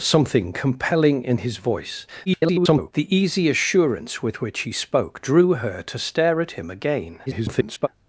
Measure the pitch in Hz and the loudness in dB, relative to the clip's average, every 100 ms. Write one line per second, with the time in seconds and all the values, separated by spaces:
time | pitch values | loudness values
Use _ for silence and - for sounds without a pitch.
0 | - 160 131 127 87 - 139 127 - 170 | 2 2 4 2 0 -2 -2 -2 0 2
1 | 151 139 123 117 113 101 127 90 - - | 4 2 0 -2 -2 -4 -4 -4 -6 -12
2 | - - 185 180 165 180 175 156 156 - | -14 -8 -4 0 2 4 4 4 2 -4
3 | 151 190 196 - 160 127 - 185 160 107 | 2 2 2 2 2 2 2 2 2 0
4 | 117 - 117 - 110 - 120 - - 135 | -6 -6 -4 -4 -8 -6 -8 -8 -2 -2
5 | 90 - - 156 180 139 107 92 - 117 | -2 -8 2 4 4 2 -2 -6 -10 -8
6 | - - 165 160 165 - 85 95 147 143 | -4 2 2 2 -2 -8 -10 -6 -4 -4
7 | 82 82 - 95 113 - 110 - 143 _ | -6 -10 -8 -4 -2 -2 -2 -4 -6 _